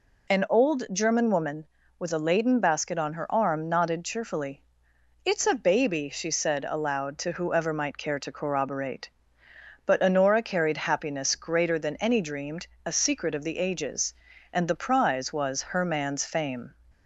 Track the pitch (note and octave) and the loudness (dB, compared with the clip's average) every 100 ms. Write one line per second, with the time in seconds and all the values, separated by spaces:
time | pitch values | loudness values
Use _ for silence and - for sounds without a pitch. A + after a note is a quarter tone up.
0 | _ _ _ G3 - A3 C#4 C#4+ - F#3+ | _ _ _ 0 4 4 4 2 -4 0
1 | A3 A#3 A#3 F#3 D#3 D#3 D#3 _ _ _ | 2 2 2 2 0 -6 -12 _ _ _
2 | F3 D#3+ D#3 F#3+ A#3 B3 F#3 D#3 - E3 | -4 -2 2 2 4 4 4 2 -2 -2
3 | D3+ E3 D#3 A3 G3+ D#3 D#3+ E3+ E3+ E3 | -4 -4 -2 0 2 0 0 0 2 -2
4 | E3+ A3+ A3+ D#3+ C#3 C#3 _ _ _ _ | -4 -8 -4 -4 -6 -10 _ _ _ _
5 | _ _ - G#4 G#4+ C#4 F3+ G#3 C4+ E3 | _ _ -2 0 0 2 4 4 2 0
6 | C#3+ - E3 - E3 C#3+ - D#3 D3+ C#3 | -4 -6 -4 -2 0 -2 -2 -2 -2 -2
7 | C#3 D3 F3 E3+ F3 E3+ D#3+ D#3 D3 - | -4 -6 -6 -4 0 0 0 -2 -4 -6
8 | D3+ C#3+ - - D3 C#3 C3+ C#3 C3+ - | -6 -4 -6 -8 -2 0 -2 -4 -6 -8
9 | - _ _ _ - - - - - G3 | -14 _ _ _ -20 -20 -20 -8 2 4
10 | F#3+ F#3 G3 A3 A3+ F3+ D#3 D3 E3 D3+ | 6 6 6 4 2 0 0 0 0 0
11 | D#3 C#3 C3+ - - E3 E3+ E3 D3+ C#3+ | 0 -4 -2 -4 0 2 2 0 -2 -2
12 | A3 A#3+ D3+ C#3+ C#3+ D#3+ - - E3+ D#3 | 2 2 0 -6 -8 -10 -12 -10 -6 -2
13 | C#4 C#4 E3 D3 D#3 - F#3 F3 C#3+ - | -2 -2 -2 -4 -4 -2 -2 -2 -6 -4
14 | - - _ - - F3+ E3+ E3+ - C4 | -6 -8 _ -20 -4 -2 0 -2 2 2
15 | G3+ C3 C3 D#3 C3+ C3+ - F#3 F3+ D3+ | 4 0 -4 -2 -2 -4 -4 -2 0 0
16 | C#3 C#3+ - E3+ D3 B2+ C3 _ - _ | -2 -4 -4 -2 -4 -6 -12 _ -20 _